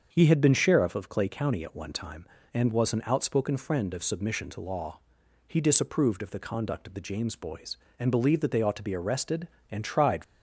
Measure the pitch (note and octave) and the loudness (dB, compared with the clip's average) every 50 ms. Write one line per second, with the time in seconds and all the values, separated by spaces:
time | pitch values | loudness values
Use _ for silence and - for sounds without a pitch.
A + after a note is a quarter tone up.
0 | _ _ _ E3+ F3 D3+ D#3+ C#3+ C#3 C#3 C3 - - F#3 F#3 C3+ F2+ F2 - G#2 | _ _ _ 6 8 8 8 6 6 6 6 6 4 4 6 6 4 2 -2 -6
1 | - - - A2 G2+ F#2+ - - C#3+ D3 A#2+ F2 D#2 - - E2 D#2 D2 D2 - | -8 -4 -2 -2 -2 -2 -2 -4 -2 -2 -2 -2 -6 -8 -10 -10 -10 -10 -10 -10
2 | - D#2 D2+ D#2+ E2+ - - - _ _ - A#2+ A#2+ A#2+ A2 A2+ A2+ A2 - A2 | -12 -12 -14 -14 -16 -20 -20 -20 _ _ -2 0 0 2 2 2 0 2 0 -4
3 | - A2 B2+ C3+ - - - C#3 C3 - C#3 B2 - - D#3 C#3 G#2 F#2 E2+ F2 | -2 -2 -2 -2 -2 0 0 0 0 0 -4 -4 -2 -2 -2 -2 -2 -2 -4 -6
4 | - - G#2 F2 G2 A2 G#2+ - - D2+ - - E2+ F2+ F#2+ F2 D#2+ D2+ - - | -6 -6 -4 -2 -2 -4 -4 -4 -8 -10 -10 -10 -8 -6 -6 -6 -6 -8 -10 -14
5 | _ _ _ _ _ _ _ _ _ _ - E3 D3 D#3 C#3+ - - - - - | _ _ _ _ _ _ _ _ _ _ -4 0 2 4 2 2 0 -2 0 2
6 | D3 A#2+ G2 F#2 G#2 - - G2 - - - A#2 A2+ G2 F2 - _ - F#2 G2+ | 2 2 0 -2 -8 -10 -10 -12 -10 -8 -6 -4 -4 -4 -6 -8 _ -14 -14 -12
7 | E2+ - G2 G#2 A#2 A2+ - _ - D#2+ D#2+ - - - - _ _ _ _ _ | -10 -8 -6 -4 -4 -4 -6 _ -10 -10 -10 -12 -12 -14 -16 _ _ _ _ _
8 | B2 B2+ A#2 A#2+ A#2+ C#3+ D#3+ D#3 D#3 C3+ - A#2 A2 G#2 G#2 - G2+ G2+ F#2+ F2+ | 0 0 2 4 4 4 2 2 0 0 0 2 2 0 0 -2 -6 -4 -4 -2
9 | E2+ G2 B2+ C#3 - - D#3 E3 F3 - _ _ _ _ A2+ A2 A2 - - D#3 | -2 -2 -2 -2 -2 -4 -4 -6 -6 -12 _ _ _ _ -8 -8 -6 -2 2 2
10 | D3 C3 F2+ D#2+ - _ _ _ | 4 4 2 -2 -6 _ _ _